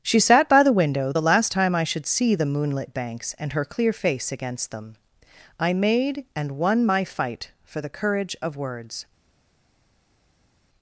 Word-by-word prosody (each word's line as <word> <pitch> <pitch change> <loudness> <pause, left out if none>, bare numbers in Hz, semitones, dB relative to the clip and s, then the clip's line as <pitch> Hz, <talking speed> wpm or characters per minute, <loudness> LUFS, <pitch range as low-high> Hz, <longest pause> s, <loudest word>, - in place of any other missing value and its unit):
She 225 - +3
sat 240 +8 +7
by 275 0 +9
the 275 -2 +5
window 140 - 0
the 160 - 0
last 185 +8 +4
time 190 -2 +1
I 165 - +1
should 160 -2 -4
see 240 -4 +2
the 160 -5 -1
moonlit 140 -2 -3
banks 120 -2 -7
and 150 -2 -7
her 145 -1 -2
clear 225 +9 -1
face 150 - -2
against 125 -2 -6
them. 110 0 -13 0.6
I 170 +2 +1
made 245 +9 0
and 145 -2 -5
won 200 +11 +1
my 190 -3 +2
fight 125 -9 -7
for 155 - -9
the 150 -1 -9
courage 200 +1 -3
of 165 -3 -6
words. 120 -5 -9
160 Hz, 170 wpm, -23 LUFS, 135-210 Hz, 0.6 s, by